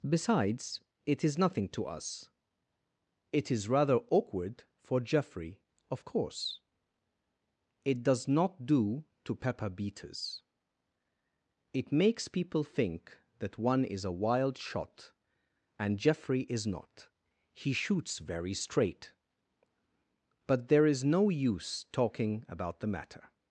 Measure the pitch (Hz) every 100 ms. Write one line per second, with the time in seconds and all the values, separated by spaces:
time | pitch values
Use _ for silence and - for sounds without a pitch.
0 | 139 160 - 208 98 117 - - _ _
1 | - 143 160 147 185 151 98 - 76 80
2 | - - - _ _ _ _ _ _ _
3 | _ _ _ 147 - 120 104 135 143 120
4 | - 185 - 95 90 - _ _ - 127
5 | 117 151 - 92 82 95 _ _ _ 127
6 | - 220 113 - - - _ _ _ _
7 | _ _ _ _ _ _ _ _ 139 123
8 | 127 127 - 143 185 - 127 147 104 131
9 | - _ - 110 127 - 104 92 101 -
10 | - - - - _ _ _ _ _ _
11 | _ _ _ _ _ _ _ 135 127 143
12 | 202 233 - 180 175 160 143 - 104 82
13 | - - _ _ 101 - 117 131 127 98
14 | 95 90 107 123 135 139 - - 73 -
15 | - _ _ _ _ _ _ - 104 101
16 | 147 156 - 131 - 120 107 87 - -
17 | - _ _ _ _ - 139 123 - 190
18 | - - 80 85 90 98 - - 101 -
19 | - _ _ _ _ _ _ _ _ _
20 | _ _ _ _ - 131 120 147 151 135
21 | 135 170 208 156 131 92 - - - -
22 | 117 - 110 107 - 87 90 - 107 92
23 | 73 - - _ _